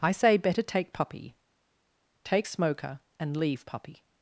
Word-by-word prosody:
I 160 - +4
say 215 +2 +7
better 190 +3 +1
take 190 -4 -2
puppy. - - -6 0.9
Take 200 +2 +1
Smoker, 150 -6 -2 0.2
and 150 -2 -4
leave 150 -4 -2
puppy." - - -13
180 Hz, 140 wpm, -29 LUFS, 155-200 Hz, 0.9 s, say